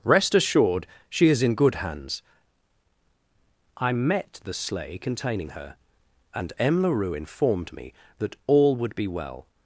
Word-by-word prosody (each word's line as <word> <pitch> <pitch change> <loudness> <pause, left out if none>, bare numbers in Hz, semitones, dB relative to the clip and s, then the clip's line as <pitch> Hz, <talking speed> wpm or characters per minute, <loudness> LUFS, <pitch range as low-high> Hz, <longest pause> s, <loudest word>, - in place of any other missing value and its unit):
Rest 195 +1 +5
assured 95 - +4 0.2
she 170 - +5
is 145 -5 +4
in 120 -3 +3
good 140 +3 +4
hands. 75 -7 -7 1.5
I 125 0 0
met 145 +11 -1
the - - -8
sleigh 90 - -6
containing 115 - -5
her, - - -14 0.6
and - - -7
M. 155 +9 +2
Leroux 105 - 0
informed 75 +2 -2
me 65 +2 -15 0.3
that - - -5
all 145 0 +6
would 120 -1 -5
be 105 - -3
well. 70 -8 -9
120 Hz, 145 wpm, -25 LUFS, 85-145 Hz, 1.5 s, all